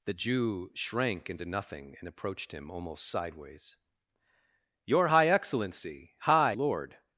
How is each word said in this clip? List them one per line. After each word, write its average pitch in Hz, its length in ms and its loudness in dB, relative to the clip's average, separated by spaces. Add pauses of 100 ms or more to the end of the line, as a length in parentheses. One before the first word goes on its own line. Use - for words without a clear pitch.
The 104 100 -2
Jew 110 580 -2
shrank 113 560 -2
into 87 160 -6
nothing 82 540 -6
and 90 100 -10
approached - 440 -8
him 76 180 -10
almost 85 340 -6
sideways: 76 720 -8 (1040)
"Your 165 260 4
high 160 200 8
excellency! 95 920 0
High 151 340 6
lord!" 104 440 -2 (180)